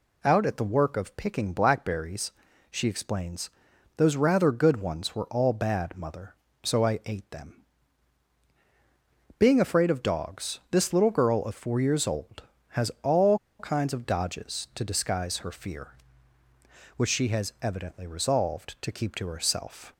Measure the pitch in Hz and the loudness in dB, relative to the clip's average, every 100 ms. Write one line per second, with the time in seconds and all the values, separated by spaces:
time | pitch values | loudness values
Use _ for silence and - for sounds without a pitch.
0 | _ _ 139 180 180 - 107 123 143 110 | _ _ 4 4 4 -2 0 2 2 0
1 | 95 - 208 165 98 87 110 139 - 82 | -6 -8 -6 -4 -4 2 4 4 0 -4
2 | 80 98 - _ _ _ _ - 120 98 | -6 -8 -10 _ _ _ _ -4 -2 -2
3 | - 101 87 87 - _ _ _ _ - | -4 -4 -4 -8 -12 _ _ _ _ 2
4 | 156 143 151 185 170 120 160 123 95 80 | 2 4 2 4 2 4 4 4 -4 -4
5 | - 110 - 120 127 113 110 104 85 92 | -6 -6 -4 0 0 2 0 0 -4 -8
6 | 80 82 98 _ _ _ - 117 113 110 | -10 -10 -18 _ _ _ -2 2 2 0
7 | - 104 - 76 87 - _ _ _ _ | -6 -10 -10 -16 -16 -20 _ _ _ _
8 | _ _ _ _ _ _ _ _ _ _ | _ _ _ _ _ _ _ _ _ _
9 | _ _ _ - 233 269 185 170 175 135 | _ _ _ 4 6 6 4 4 4 2
10 | 110 82 76 92 - - _ 175 - 175 | 0 -2 -4 -10 -10 -10 _ 0 2 2
11 | 214 214 120 113 - - 120 120 131 147 | 4 4 4 2 -2 -6 -4 0 2 0
12 | - 76 - - - _ _ - 110 - | -2 -4 -8 -20 -20 _ _ -2 -2 -2
13 | 139 165 196 208 _ _ - 147 139 127 | 0 4 4 2 _ _ -4 -2 -2 -4
14 | 120 90 92 - - - - - 98 101 | -2 0 0 -6 -10 -10 -10 -8 -4 -4
15 | - 92 90 - 90 - 98 73 69 - | -2 -2 -2 -6 -8 -10 -10 -10 -12 -20
16 | _ _ _ _ _ _ _ - - - | _ _ _ _ _ _ _ -20 -20 -2
17 | 120 - 123 110 101 _ 113 92 90 - | 0 0 0 0 -4 _ -6 -4 -10 -12
18 | 90 82 - 135 87 76 - - - - | -12 -4 0 2 0 -4 -14 -10 -10 -6
19 | 107 - 92 82 - - 50 - - | -6 -4 -8 -4 -2 -2 -8 -18 -20